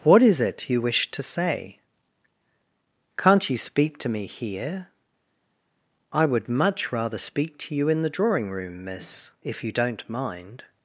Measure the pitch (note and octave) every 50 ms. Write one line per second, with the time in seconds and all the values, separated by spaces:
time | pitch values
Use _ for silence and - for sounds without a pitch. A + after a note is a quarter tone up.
0 | - D3+ F3+ A3+ B3+ A#3 F3+ C3 A#2+ G2 - - - - B2 A#2+ A2+ A#2+ A#2 -
1 | - - - - - - - E3+ F3 F3+ B2+ F#2+ F#2+ G2 - _ _ _ _ _
2 | _ _ _ _ _ _ _ _ _ _ _ _ _ _ _ _ _ _ _ _
3 | _ _ _ - - F#3+ G3 G3 - - C3 A2+ - - _ D3 D3 D#3 D3 -
4 | - B2+ A2 G#2+ G2+ F#2 - - A#2 G#2+ F#2+ F#2 A2+ D3 F#3 F#3+ F3+ _ _ _
5 | _ _ _ _ _ _ _ _ _ _ _ _ _ _ _ _ _ _ _ _
6 | _ _ - D3 D#3+ D3 B2+ A2+ G#2 - A#2+ C3 D#3+ G3+ - - - - B2+ A#2
7 | A2+ A2+ G#2+ G2+ - - _ C#3 D3+ E3 _ - - - D3+ C#3+ C#3+ D#3 D#3+ D#3+
8 | D#3+ D#3 D3 - G3+ A#3 G#3 C#3+ G#2+ G2 F#2+ F#2+ F#2 F2+ F2+ F2+ F#2 F#2+ F#2 E2+
9 | E2+ - - - - - _ _ _ D3 A2+ - - A2+ G#2 B2 A#2+ B2 A#2 -
10 | - - A2+ B2 C3+ A2+ F2+ F2+ F2+ F#2+ A#2 B2+ - _ _ _